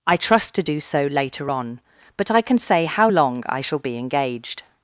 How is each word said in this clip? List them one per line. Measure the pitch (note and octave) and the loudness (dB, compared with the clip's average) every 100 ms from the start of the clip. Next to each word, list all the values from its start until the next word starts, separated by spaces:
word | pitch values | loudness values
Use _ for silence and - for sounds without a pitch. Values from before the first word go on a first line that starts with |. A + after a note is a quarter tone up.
| - | 2
"I | F3 | 0
trust | - A3 - | 4 2 2
to | - | -4
do | D#3+ D3+ | -2 -4
so | - D3+ C#3+ | -2 0 0
later | C#3+ C3+ - C#3+ | 0 -2 -6 -6
on, | C3 A#2 B2 _ _ _ - | -4 -6 -12 _ _ _ -6
but | G3+ | 2
I | A3+ | 2
can | A3+ B3 | 4 0
say | - F3 E3 | 4 2 2
how | - A3 | 2 4
long | F#3 C#3 B2 - | 4 2 0 -6
I | C3 | -6
shall | C3 D3+ | -4 -4
be | C3 A#2+ | -4 -6
engaged. | B2+ C#3+ C3 A#2+ - - _ _ | -2 -2 -2 -4 -10 -16 _ _